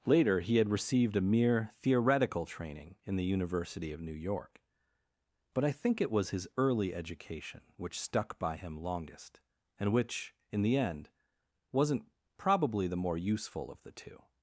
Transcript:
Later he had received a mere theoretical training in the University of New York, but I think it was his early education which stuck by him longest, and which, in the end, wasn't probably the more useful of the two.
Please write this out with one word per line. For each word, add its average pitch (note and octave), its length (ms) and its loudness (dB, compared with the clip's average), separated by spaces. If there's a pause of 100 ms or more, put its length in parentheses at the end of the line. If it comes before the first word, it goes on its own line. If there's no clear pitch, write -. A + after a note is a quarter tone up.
Later A#2+ 340 6
he G#2 180 2
had G#2+ 140 4
received A2 440 2
a G2 60 4
mere A2+ 520 4
theoretical B2+ 720 2
training D#2 580 -12
in G2 140 -2
the F#2 60 0
University F2 680 -2
of D#2+ 100 -8
New D#2+ 120 -8
York, F2 480 -6 (920)
but C3 100 0
I D3 80 2
think B2 300 -2
it F3+ 80 0
was G#2 200 2
his F#2+ 180 -4 (100)
early A#2 360 2
education E2 680 -10 (160)
which - 240 -8
stuck - 380 -4
by D#2+ 180 -2
him D#2 240 -10
longest, F2 600 -8 (380)
and G2+ 140 2
which, - 420 -2 (180)
in G#2 100 0
the A#2 140 2
end, E2+ 320 -2 (640)
wasn't C#3 340 0 (300)
probably C3 500 0
the F2 100 -2
more F2 200 0
useful F#2 540 -4
of - 120 -18
the - 80 -18
two. - 320 -18 (200)